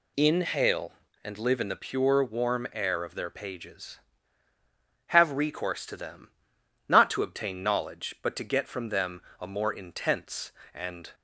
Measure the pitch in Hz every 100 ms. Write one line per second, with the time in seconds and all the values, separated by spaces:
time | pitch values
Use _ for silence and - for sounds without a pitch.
0 | _ - 151 175 175 151 120 85 87 -
1 | _ _ 104 101 117 127 104 95 - 131
2 | 131 139 127 113 120 120 120 113 98 87
3 | 85 92 87 - 101 92 90 73 - -
4 | _ _ _ _ _ _ _ _ _ _
5 | _ 170 165 139 151 - 98 90 - 90
6 | 82 82 - _ _ _ _ _ - 180
7 | 226 - 101 - 104 92 101 101 80 85
8 | - - 117 - 107 135 - 127 117 101
9 | 92 90 - - 92 101 107 - 90 -
10 | 160 107 - - - - - - 90 87
11 | 85 -